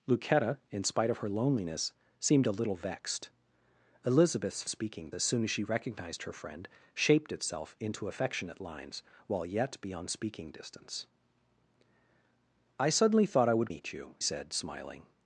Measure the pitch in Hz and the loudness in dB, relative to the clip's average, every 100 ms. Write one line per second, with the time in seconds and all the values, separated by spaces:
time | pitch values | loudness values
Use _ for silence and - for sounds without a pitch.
0 | - 120 - 151 113 127 _ 101 95 - | 2 2 4 4 4 -2 _ -4 -2 0
1 | 117 117 107 101 131 127 85 80 - _ | 0 0 -2 0 2 2 0 -4 -6 _
2 | _ _ - 147 123 101 113 92 95 - | _ _ 4 4 4 0 -2 -2 -4 -6
3 | - - - _ _ _ _ _ _ _ | -8 -8 -10 _ _ _ _ _ _ _
4 | 127 127 165 110 101 - - - 110 - | 2 6 6 4 -4 -6 -10 -6 -6 -6
5 | 78 90 - 123 110 - 101 113 131 107 | -10 -4 0 0 0 -2 -2 -2 -4 -8
6 | 87 - - - 78 76 - - _ - | -10 -10 -10 -10 -12 -12 -14 -20 _ -2
7 | - 151 151 80 - 80 78 - 107 104 | 6 6 4 -6 -4 -6 -8 -6 -6 -4
8 | 101 - 131 - 90 - 90 78 69 - | -6 -2 -2 -2 -8 -10 -10 -10 -12 -14
9 | _ - - 98 85 101 135 - 98 90 | _ -20 -4 -4 0 -2 -2 -4 -8 -6
10 | 87 - 110 - 80 - - - - - | -6 -6 -6 -6 -12 -14 -18 -18 -12 -12
11 | - _ _ _ _ _ _ _ _ _ | -12 _ _ _ _ _ _ _ _ _
12 | _ _ _ _ _ _ _ - 143 - | _ _ _ _ _ _ _ 0 2 6
13 | 220 214 202 135 117 113 117 78 - 71 | 6 6 6 6 6 4 2 -4 -10 -12
14 | 71 - - 76 76 - 80 69 69 69 | -14 -6 -4 -4 -6 -6 -6 -10 -10 -14
15 | - _ | -18 _